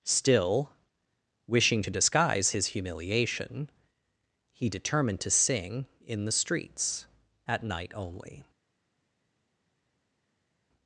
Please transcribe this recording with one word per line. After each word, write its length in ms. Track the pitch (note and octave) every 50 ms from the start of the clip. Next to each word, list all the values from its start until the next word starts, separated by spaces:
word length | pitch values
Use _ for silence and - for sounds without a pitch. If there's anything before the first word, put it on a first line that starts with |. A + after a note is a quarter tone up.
| _
Still, 680 | - - - - C#3 B2 G#2+ F2+ F2+ G2+ B2+ D3 - - _ _ _ _ _ _ _ _ _ _ _ _ _ _
wishing 380 | - A2+ A#2+ - - A#2+ A2 F#2+
to 80 | G2
disguise 600 | F2 - - - - D3 E3+ D3 G#2 G2 F#2+ -
his 180 | - G#2 F#2
humiliation, 1000 | - - G#2+ F#2 F#2 E2 D#2+ E2+ F2+ G#2 A#2+ A#2+ - - - - - A#2 A#2+ D3+ - _ _ _ _ _ _ _ _ _ _ _ _ _ _ _ _
he 160 | _ _ B2+ A2
determined 500 | F#2+ F#2 - - - D3+ C#3 A2+ G2 F#2+
to 100 | - G2+
sing 560 | - - - - C3+ G#2+ E2+ F#2 G#2+ C3 C3 - _ _ -
in 200 | - A#2 G#2 G2+
the 60 | A2
streets, 760 | G#2+ - - - E3+ - - - - - - - - - - _ _ _ _ _ _ _ _
at 160 | - A#2 G#2+
night 280 | A2+ A2 F2+ E2 F2+ - -
only. 500 | G#2+ G2 F2 F2 - - - - D3 C3+ _ _ _ _ _ _ _ _ _ _ _ _ _ _ _ _ _ _ _ _ _ _ _ _ _ _ _ _ _ _ _ _ _ _ _ _ _ _ _ _ _ _ _ _ _ _ _ _